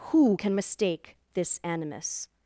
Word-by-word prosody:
Who 280 Hz, -11 st, +7 dB
can 200 Hz, +1 st, 0 dB
mistake 190 Hz, -4 st, -1 dB, 0.2 s
this 180 Hz, -3 st, 0 dB
animus? 165 Hz, -3 st, -4 dB
185 Hz, 120 wpm, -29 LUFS, 165-205 Hz, 0.2 s, Who